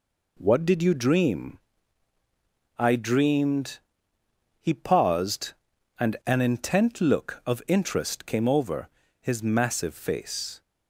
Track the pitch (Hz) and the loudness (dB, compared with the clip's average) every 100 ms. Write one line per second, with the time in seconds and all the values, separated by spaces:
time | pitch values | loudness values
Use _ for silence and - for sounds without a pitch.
0 | _ _ _ _ 95 127 165 180 180 151 | _ _ _ _ 2 2 2 2 2 2
1 | 120 175 156 78 64 - _ _ _ _ | 2 2 2 -2 -8 -16 _ _ _ _
2 | _ _ _ _ _ _ _ - 120 123 | _ _ _ _ _ _ _ 0 2 2
3 | 107 127 147 147 143 143 131 - _ _ | 2 2 4 2 0 -2 -4 -14 _ _
4 | _ _ _ _ _ _ - 156 - 180 | _ _ _ _ _ _ -4 -4 2 4
5 | 104 85 98 - - _ _ _ _ - | 4 0 -2 -6 -10 _ _ _ _ -4
6 | 117 107 - 127 123 120 - 185 233 - | -4 -2 -2 0 0 -2 0 2 2 0
7 | 160 95 - - - 120 - 190 - 85 | 2 2 -2 -10 -6 -6 0 0 0 -4
8 | 73 - - 110 117 147 110 73 78 _ | -4 -10 -4 -2 2 0 -2 -8 -8 _
9 | _ _ - 117 110 110 120 - 82 - | _ _ -6 -4 0 0 0 -2 -6 -6
10 | - 69 - - - - _ _ | -4 -4 -6 -10 -10 -14 _ _